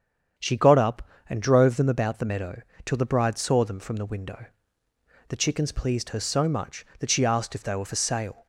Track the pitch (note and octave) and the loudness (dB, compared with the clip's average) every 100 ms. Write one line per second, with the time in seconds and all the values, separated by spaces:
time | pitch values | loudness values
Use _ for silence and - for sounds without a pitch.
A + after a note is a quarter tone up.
0 | _ _ _ _ - A#2+ C#3 C#3+ A2 - | _ _ _ _ -4 4 8 8 4 -2
1 | - _ _ A#2 A2+ B2+ C3 A#2+ C3+ B2 | -16 _ _ -4 4 6 6 4 0 0
2 | A2 A2 A2 G2+ F2+ A2 - - - B2+ | -2 -2 -4 -4 -6 -12 -18 -16 -6 -2
3 | B2 B2+ A#2 G#2+ - B2+ G#2+ G2 - A2 | 0 2 2 -2 0 2 2 -4 -8 -8
4 | G#2 G#2 F#2+ G2+ A#2+ _ _ _ _ _ | -6 -8 -10 -14 -18 _ _ _ _ _
5 | _ _ _ A#2+ - D3 D3+ - C3 A#2+ | _ _ _ -4 -2 -2 -4 -2 -2 -2
6 | - A2 - C#3 D#3+ C3 - - - - | -4 -8 -2 0 0 -2 -6 -14 -20 -12
7 | B2+ - A#2+ A#2 A2+ - - G2 G2 A2+ | -4 0 2 0 -2 -8 -6 -6 -4 -6
8 | - A#2 G#2 - | -4 -4 -6 -10